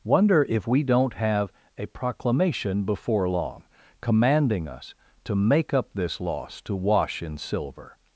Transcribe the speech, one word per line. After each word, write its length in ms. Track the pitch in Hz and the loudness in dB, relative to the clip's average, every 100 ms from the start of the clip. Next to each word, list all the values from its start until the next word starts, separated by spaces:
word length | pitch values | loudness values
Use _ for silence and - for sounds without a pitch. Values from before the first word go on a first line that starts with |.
Wonder 420 | 107 147 208 175 139 | 2 4 6 4 4
if 180 | 113 113 | 0 2
we 160 | 131 | 0
don't 300 | 131 123 131 | 4 2 2
have 380 | - 110 104 101 _ _ - | 0 0 0 -2 _ _ -12
a 80 | |
proclamation 960 | 107 - 123 - 123 127 185 127 101 98 | -12 -6 -6 -2 0 2 0 0 -2 -2
before 460 | 98 101 - 107 92 | -2 -2 0 0 2
long, 340 | 90 71 110 - _ - _ | 0 -4 -8 -20 _ -20 _
commanding 680 | - 110 123 151 139 101 76 | 0 2 4 4 2 0 -4
us 260 | 64 - - _ _ | -12 -18 -20 _ _
to 120 | - | -4
make 380 | 101 104 151 156 | 0 4 2 2
up 160 | 135 - | -2 -2
this 260 | 104 87 - | -4 -4 -4
loss 420 | 90 73 65 - | -4 -6 -8 -14
to 140 | - | -6
Wash 460 | 98 98 104 78 - | -2 2 2 0 -4
in 160 | 82 76 | -8 -8
silver." 600 | - 95 71 - - - _ | -6 -6 -6 -10 -20 -20 _